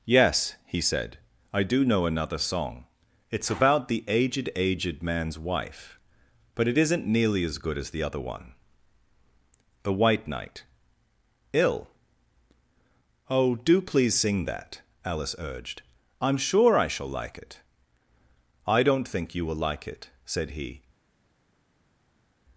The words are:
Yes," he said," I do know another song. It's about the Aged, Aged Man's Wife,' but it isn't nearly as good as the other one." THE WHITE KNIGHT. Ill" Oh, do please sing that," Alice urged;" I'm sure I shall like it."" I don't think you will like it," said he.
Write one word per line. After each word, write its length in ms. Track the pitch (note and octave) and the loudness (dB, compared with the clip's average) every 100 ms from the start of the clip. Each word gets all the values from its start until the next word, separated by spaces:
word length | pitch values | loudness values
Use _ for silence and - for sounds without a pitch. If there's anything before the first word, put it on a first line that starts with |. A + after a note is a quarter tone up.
Yes," 500 | - B2 G#2 - - - | 6 6 6 4 -4 -10
he 160 | _ F2+ | _ -2
said," 380 | - C#2+ A1+ - _ _ _ | 0 -2 -6 -12 _ _ _
I 80 | G2+ | -2
do 240 | G2 C3 | 2 2
know 220 | C3 G2+ E2+ | 4 4 2
another 320 | D#2+ D#2 D#2 | 0 -2 -4
song. 480 | - F2+ C#2 A#1+ - _ _ _ _ | -4 -2 -4 -8 -20 _ _ _ _
It's 220 | G#2+ - | -6 -4
about 360 | A2 C3+ D3 B2+ | 2 4 4 0
the 160 | A2+ - | -4 0
Aged, 420 | A2 B2+ C3+ C3 | 0 0 -2 -6
Aged 480 | - F#2+ F2+ F2+ D2 | 0 0 0 -4 -4
Man's 340 | E2+ E2+ D#2+ D#2+ | -4 -2 -4 -6
Wife,' 640 | E2 F2 G#1+ - - - _ _ _ _ _ | -4 -4 -6 -14 -20 -20 _ _ _ _ _
but 120 | - A#2 | -2 0
it 80 | |
isn't 300 | B2+ D#3 E3+ | 2 2 0
nearly 380 | - A2+ A2+ G2 | 2 2 4 2
as 160 | E2+ C#2+ | 0 -2
good 180 | D#2+ C#2+ | -4 -4
as 140 | C2+ | -6
the 100 | D#2 | -4
other 180 | D2 D2 | -4 -4
one." 360 | B1 G1+ - - _ _ _ _ _ _ _ _ _ _ _ _ | -8 -10 -14 -20 _ _ _ _ _ _ _ _ _ _ _ _
THE 100 | G2+ | -4
WHITE 340 | F#2+ A2+ G#2+ - | 4 4 4 -2
KNIGHT. 360 | B1+ G1+ - - _ _ _ _ _ _ _ _ | -10 -10 -18 -20 _ _ _ _ _ _ _ _
Ill" 380 | D3 E3 B1 - _ _ _ _ _ _ _ _ _ _ _ _ _ _ | 0 0 -2 -10 _ _ _ _ _ _ _ _ _ _ _ _ _ _
Oh, 280 | C3 B2+ A#2 | 2 2 2
do 220 | D#3+ F#3 | 4 4
please 380 | F3+ C#3+ B2 - | 4 2 4 2
sing 300 | G#2+ G2+ D2+ | 0 0 -2
that," 340 | A1 - - _ _ | -6 -12 -20 _ _
Alice 320 | F2+ D#2+ C#2 - | -6 -4 -6 -8
urged;" 440 | D#2 B1+ B1 - _ _ _ _ | -10 -10 -12 -16 _ _ _ _
I'm 160 | C3 C3+ | -2 0
sure 400 | - F#3+ A#3+ F3 | 2 4 6 4
I 100 | D#2+ | 2
shall 220 | - C#2 | -2 -6
like 280 | C2 A#1 - | -6 -8 -12
it."" 260 | - - _ _ _ _ _ _ _ _ _ _ - | -18 -20 _ _ _ _ _ _ _ _ _ _ 0
I 160 | A2+ | 2
don't 240 | C3 C3+ B2 | 4 2 -2
think 260 | G2 D#2+ | -6 -4
you 120 | F2 D#2+ | -4 -4
will 100 | D#2 | -2
like 320 | D#2 D2+ - | -4 -4 -10
it," 240 | - - _ - | -14 -20 _ -8
said 260 | - D2+ | -6 -6
he. 320 | D2 C2 C2 _ _ _ _ _ _ _ _ _ _ _ _ _ _ _ _ _ | -6 -10 -12 _ _ _ _ _ _ _ _ _ _ _ _ _ _ _ _ _